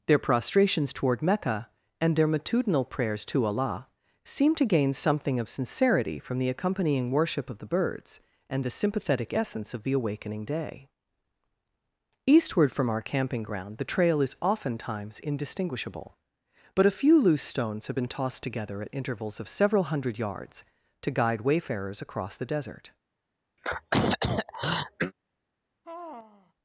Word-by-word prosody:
Their 150 -2 +6
prostrations 145 +3 +3
toward 125 0 0
Mecca 155 - 0 0.3
and 165 0 +3
their 155 0 +5
matutinal 155 - +1
prayers 110 -4 -3
to 130 -1 +1
Allah 120 +6 -2 0.4
seem 300 +3 +3
to 295 -3 +3
gain 150 - +3
something 145 -2 +1
of 115 - -4
sincerity 235 - +1
from 125 0 -5
the 130 0 +1
accompanying 145 -4 0
worship 145 -2 0
of 115 -5 -9
the - - -11
birds - - -3 0.3
and 135 0 -2
the 125 - -2
sympathetic 185 - -1
essence 120 - -3
of 120 -3 -7
the 135 - -1
awakening 105 -4 -3
day. 145 -2 -6 1.4
Eastward 270 - +6
from 135 -4 0
our 110 0 -1
camping 130 -1 -2
ground 105 0 -8
the - - -4
trail 170 -5 +3
is 135 -2 0
oftentimes 115 - -3
indistinguishable; 145 - -5 0.6
but 190 +1 +7
a 200 - +3
few 310 +2 +7
loose 160 - +4
stones 110 -4 -3
have - - -5
been 125 -2 -2
tossed 130 -1 -4
together 105 -5 -6
at - - -8
intervals 120 -6 -6
of - - -8
several 205 -2 +3
hundred 135 -8 -3
yards, 105 -6 -7 0.4
to - - -2
guide 115 -2 +1
wayfarers 110 - -1
across 95 - -7
the 130 - -6
desert. 150 +3 -6
135 Hz, 140 wpm, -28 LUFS, 115-165 Hz, 1.4 s, but